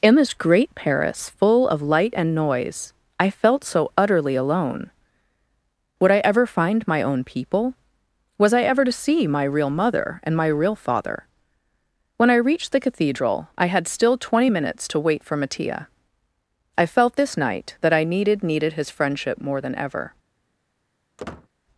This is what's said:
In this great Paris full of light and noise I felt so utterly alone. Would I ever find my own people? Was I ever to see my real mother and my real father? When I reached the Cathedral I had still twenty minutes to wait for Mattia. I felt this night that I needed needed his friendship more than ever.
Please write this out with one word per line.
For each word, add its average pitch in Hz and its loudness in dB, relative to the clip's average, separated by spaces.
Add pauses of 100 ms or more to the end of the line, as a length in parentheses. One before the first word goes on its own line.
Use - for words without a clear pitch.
In 220 6
this 294 2
great 180 2
Paris - -2
full 233 2
of 147 -2
light 160 2
and 165 0
noise 143 -4 (260)
I 190 2
felt 233 0
so - -2
utterly 170 0
alone. 139 -2 (1080)
Would 185 4
I 196 4
ever 226 2
find 214 -2
my 156 0
own 131 -2
people? 208 -4 (640)
Was 208 6
I 240 2
ever 262 2
to 247 2
see 285 0
my 143 0
real 139 -2
mother 175 -2
and 160 -2
my 160 0
real 156 0
father? - -6 (880)
When 240 4
I 240 4
reached 302 -2
the 277 2
Cathedral 139 -2
I 180 2
had 175 0
still 240 2
twenty 247 2
minutes 180 -2
to 156 -2
wait 156 0
for 156 -4
Mattia. - -6 (880)
I 170 4
felt 240 2
this - 0
night 120 -4
that 160 2
I 156 2
needed 202 0
needed 156 -2
his 156 -6
friendship 143 -4
more 135 -6
than 131 -8
ever. - -8 (1700)